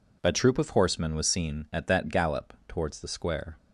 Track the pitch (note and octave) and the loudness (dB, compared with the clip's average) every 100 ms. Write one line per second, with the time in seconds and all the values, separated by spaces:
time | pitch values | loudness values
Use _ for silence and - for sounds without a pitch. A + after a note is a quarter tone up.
0 | _ _ - - B2+ B2+ D3+ A2+ F2+ - | _ _ 0 4 4 4 0 4 2 2
1 | D#2+ D#2 D2+ F#2+ D#2+ D2+ D2+ E2 - F#2 | -2 -2 -2 -2 -4 -6 -6 -6 2 2
2 | D#2 F#2 E2 C2+ - - - - D#2 - | 2 0 2 -2 -6 -20 -10 -4 -4 -6
3 | - - F2 D#2 - - _ | -12 -6 -4 -4 -6 -16 _